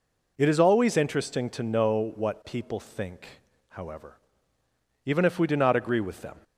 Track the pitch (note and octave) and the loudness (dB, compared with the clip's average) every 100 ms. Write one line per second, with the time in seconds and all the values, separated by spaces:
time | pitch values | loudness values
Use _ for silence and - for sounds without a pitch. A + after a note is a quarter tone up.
0 | _ _ _ - D3 D#3 E3+ G#3+ A#3+ D#3+ | _ _ _ 0 2 4 4 6 4 2
1 | C#3+ D3 - C#3 B2 - A#2 A2+ A2 A2 | 0 -2 -4 -4 -6 -6 -2 2 2 2
2 | A2 G#2+ G#2+ - - B2 A#2 A2 - - | -2 -4 -4 -4 -8 -8 -6 -10 -10 -10
3 | F#2 F2+ - - _ _ _ - E2+ D#2 | -10 -10 -20 -20 _ _ _ -14 -12 -14
4 | D2 _ _ _ _ _ _ _ _ _ | -16 _ _ _ _ _ _ _ _ _
5 | - C#3+ F3+ F3 D#3+ D3 C3 A#2+ A2+ A#2+ | -4 0 0 2 0 4 4 4 2 -2
6 | F#2+ - E2+ - _ | -2 -8 -16 -18 _